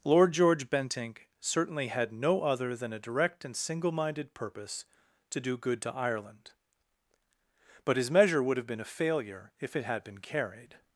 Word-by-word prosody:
Lord 170 Hz, +5 st, +8 dB
George 170 Hz, -5 st, +5 dB
Bentinck 125 Hz, -3 st, -3 dB
certainly 160 Hz, -6 st, 0 dB
had 120 Hz, -1 st, -1 dB
no 150 Hz, +12 st, +2 dB
other 130 Hz, -3 st, 0 dB
than 120 Hz, -1 st, -7 dB
a 110 Hz, -, -7 dB
direct 155 Hz, +11 st, -1 dB
and 125 Hz, -5 st, -11 dB
single 165 Hz, +4 st, -1 dB
minded 155 Hz, -3 st, -3 dB
purpose 105 Hz, -3 st, -8 dB, 0.4 s
to -, -, -3 dB
do 125 Hz, 0 st, -3 dB
good 120 Hz, -1 st, -2 dB
to 115 Hz, -, -4 dB
Ireland; 110 Hz, -4 st, -4 dB, 1.3 s
but 130 Hz, -, +3 dB
his 125 Hz, -2 st, +1 dB
measure 180 Hz, -3 st, +7 dB
would 130 Hz, 0 st, +1 dB
have 125 Hz, -, -3 dB
been 120 Hz, -2 st, -6 dB
a -, -, -11 dB
failure 145 Hz, -, -2 dB
if -, -, -8 dB
it -, -, -2 dB
had -, -, -3 dB
been 105 Hz, -2 st, -15 dB
carried. 100 Hz, -, -5 dB
130 Hz, 175 wpm, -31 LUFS, 115-160 Hz, 1.3 s, Lord